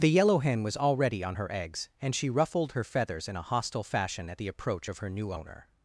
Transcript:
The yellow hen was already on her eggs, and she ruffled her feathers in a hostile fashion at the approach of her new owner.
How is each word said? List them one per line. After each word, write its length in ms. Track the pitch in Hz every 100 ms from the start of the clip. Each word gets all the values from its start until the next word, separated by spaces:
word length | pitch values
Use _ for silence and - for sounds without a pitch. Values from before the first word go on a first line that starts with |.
The 160 | 156 175
yellow 220 | 208 185
hen 240 | 139 117
was 120 | 107
already 480 | - 143 135 131 107
on 120 | 90
her 120 | 92 101
eggs, 380 | 98 82 80 - _
and 140 | 135
she 120 | 127 139
ruffled 440 | 123 156 175 151
her 120 | 127
feathers 440 | 107 131 113 80 -
in 80 |
a 80 | 92
hostile 400 | - 120 - 117
fashion 480 | - 113 95 - 85
at 80 | 90
the 100 | 101
approach 400 | - - 95 -
of 140 | 92
her 100 | 101
new 240 | 95 107
owner. 360 | 85 78 - - _